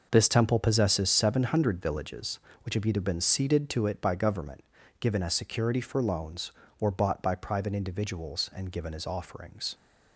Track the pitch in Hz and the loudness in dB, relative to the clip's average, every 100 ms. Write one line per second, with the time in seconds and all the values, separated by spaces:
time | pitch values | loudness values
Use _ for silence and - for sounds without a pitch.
0 | _ 113 - 120 110 117 113 110 104 - | _ 6 6 4 4 4 4 4 4 2
1 | 95 - 107 131 123 160 131 90 80 73 | 2 2 2 2 0 2 2 0 -2 -4
2 | - 58 - - - - - 110 107 104 | -6 -10 -10 -12 -16 -16 -4 -2 0 0
3 | 92 85 - - 135 147 143 123 104 - | 0 -2 0 0 2 2 2 0 0 0
4 | 98 90 107 98 73 67 _ _ - _ | -2 2 0 0 -8 -12 _ _ -20 _
5 | 120 101 85 - 98 - 117 127 - 135 | 0 0 0 -2 -4 -2 0 0 -2 -2
6 | 117 82 78 87 - - - _ 107 95 | 0 -2 -6 -10 -12 -14 -20 _ -2 2
7 | 101 - 92 90 - 101 98 101 95 92 | 0 2 -2 -2 -4 -4 -2 -4 -4 -4
8 | 104 87 80 69 - 95 92 87 82 80 | -4 -6 -6 -6 -6 -6 -6 -6 -6 -8
9 | 90 92 - - 85 - - - _ _ | -6 -6 -8 -14 -16 -10 -10 -10 _ _
10 | _ | _